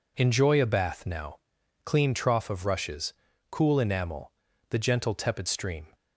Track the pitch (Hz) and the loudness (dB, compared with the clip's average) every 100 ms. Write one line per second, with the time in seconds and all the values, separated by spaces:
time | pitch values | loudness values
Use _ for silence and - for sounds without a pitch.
0 | _ - 127 117 139 147 120 104 90 - | _ 0 2 4 4 4 4 2 0 -4
1 | - 82 76 - _ _ _ _ - 151 | -8 -6 -8 -14 _ _ _ _ -2 2
2 | 143 117 127 117 - 98 98 92 - 73 | 2 2 2 0 -2 -4 -2 -2 -4 -8
3 | - _ _ _ _ - 156 143 110 92 | -10 _ _ _ _ 0 2 4 2 0
4 | 87 73 - _ _ _ _ 113 117 123 | -2 -8 -12 _ _ _ _ -2 0 0
5 | 120 101 - 107 92 - 98 80 80 _ | 0 -2 -4 -4 -6 -6 -6 -8 -12 _
6 | _ | _